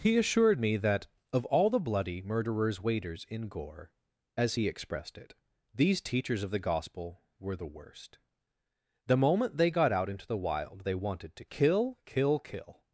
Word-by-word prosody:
He 225 +2 +4
assured 225 -2 +5
me 110 -1 +2
that 100 -1 +1 0.3
of 130 -2 +1
all 195 +4 +4
the 250 - +2
bloody 95 - -3
murderers 110 -1 -1
waders 105 -7 -3
in 110 0 -8
gore, - - -12 0.4
as 120 -1 +1
he 115 -3 0
expressed - - -6
it - - -18 0.4
these 180 +7 +3
teachers 125 -4 -2
of 100 -1 -5
the 105 - -1
gospel 85 +1 -4 0.2
were 95 -1 -6
the 85 - -9
worst. 75 - -17 0.9
The 130 0 +5
moment 175 - +3
they 170 +1 +5
got 160 -5 +3
out 95 +1 +1
into 100 -2 -9
the 115 - -3
wild 90 +2 -5
they 95 -1 -1
wanted 90 -4 -6
to - - -15
kill, 205 - +2
kill, 145 +2 +2
kill. - - -14
110 Hz, 175 wpm, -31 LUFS, 95-145 Hz, 0.9 s, assured